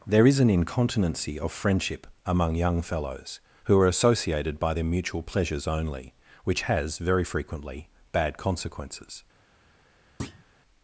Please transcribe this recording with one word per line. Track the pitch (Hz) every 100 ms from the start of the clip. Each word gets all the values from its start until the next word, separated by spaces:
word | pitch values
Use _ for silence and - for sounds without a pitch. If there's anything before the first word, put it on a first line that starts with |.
| -
There | 107
is | 120 139
an | 123
incontinency | 92 85 - 120 113 87 73 - 76
of | 82
friendship | - 104 95 - 78 - -
among | - 87 82
young | 82 87 85
fellows, | 80 80 71 67 - - _ _
who | - 98
are | 92
associated | 87 120 113 - 78 73 73
by | 82
their | 80
mutual | 82 87 87 85
pleasures | - 104 85 73 80
only, | 78 78 67 62 _ _ -
which | - 90
has, | - 95 76 -
very | 90 92
frequently, | 87 82 69 76 71 69 - _ _
bad | 87 78 -
consequences. | 95 90 - - 71 - - - _ _ _ _ _ _ _ _ _ _ - - _ _ _ _